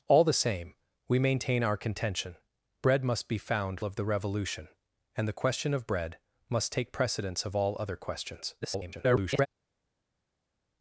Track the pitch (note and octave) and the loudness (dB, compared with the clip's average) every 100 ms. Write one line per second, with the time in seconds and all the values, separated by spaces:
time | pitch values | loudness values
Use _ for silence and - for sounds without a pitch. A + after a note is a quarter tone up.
0 | - D#3+ D#3+ - B2 F#2 E2 - _ _ | 8 6 8 4 0 -2 -6 -16 _ _
1 | - C3+ C3+ C3 - B2 A2+ G#2 - G2+ | 0 2 4 2 2 2 2 0 -2 -2
2 | A2 F#2 F#2 F2 _ _ _ _ C3 C3+ | -2 -4 -8 -12 _ _ _ _ 2 2
3 | B2+ A#2 - A2 - A2+ G2 F#2+ G#2 G2 | 2 -2 -2 -4 -2 -2 -2 -4 -6 -4
4 | G#2 G#2 G2+ G#2 F#2+ - D#2 _ _ _ | -2 0 0 -2 -4 -6 -12 _ _ _
5 | _ - G#2+ - C3 - D3+ C#3+ A2+ F#2+ | _ -4 -4 0 -2 0 -2 -2 -2 -2
6 | E2 - _ _ _ A#2 - - A#2 - | -2 -10 _ _ _ -2 0 -4 -4 -2
7 | B2+ - G2 F2+ G2+ G2+ G2+ G#2 G2+ F2 | -2 0 -4 -4 -2 0 0 -2 -6 -6
8 | - E2+ - F#2 - - - G2 F2 - | -6 -8 -10 -10 -12 -10 -6 -6 -8 -2
9 | - - F#2 - C3+ _ _ _ _ _ | 2 4 2 0 -2 _ _ _ _ _
10 | _ _ _ _ _ _ _ _ | _ _ _ _ _ _ _ _